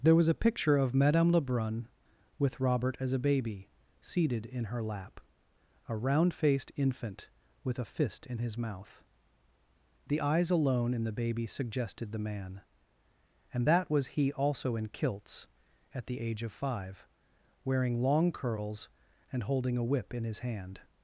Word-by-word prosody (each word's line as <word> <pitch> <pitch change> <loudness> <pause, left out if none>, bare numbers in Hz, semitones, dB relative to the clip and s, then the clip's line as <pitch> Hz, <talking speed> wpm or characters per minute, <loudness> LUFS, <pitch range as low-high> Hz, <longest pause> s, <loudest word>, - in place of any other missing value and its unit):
There 160 +1 +9
was 165 -1 +6
a 165 +6 +2
picture 160 -11 +5
of 135 -2 +2
Madame 155 +5 +6
Lebrun 120 -8 +1 0.5
with 140 -2 +1
Robert 130 0 +2
as 130 0 -1
a 130 - +2
baby, 120 -8 0 0.3
seated 125 -10 0
in 125 -2 -4
her 120 +3 -4
lap, 105 -4 -6 0.7
a 115 - -3
round 140 +10 +3
faced 140 -4 +2
infant 130 -7 -2 0.3
with 125 -2 -2
a 125 - -3
fist 145 +3 -2
in 125 -4 -6
his 120 -2 -3
mouth. 105 -5 -7 1.0
The 150 +1 +1
eyes 160 +4 +2
alone 130 -8 +3
in 115 - -1
the 110 - -1
baby 115 +1 -2
suggested 115 -2 -4
the 110 -1 -3
man. 100 -2 -7 0.9
And 125 -1 0
that 170 +1 +5
was 145 -3 +1
he 140 -2 +3
also 135 -4 0
in 110 0 -3
kilts, 105 -4 -4 0.5
at 125 -4 -6
the 125 -2 -5
age 115 0 -3
of 110 -3 -5
five, 95 -9 -5 0.6
wearing 130 -2 +1
long 155 +6 +4
curls 105 -6 -4 0.5
and 125 -3 -1
holding 130 +1 0
a 120 - 0
whip 125 0 -1
in 120 -1 -3
his 110 -2 -4
hand. 100 -6 -6
125 Hz, 165 wpm, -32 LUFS, 115-140 Hz, 1.0 s, There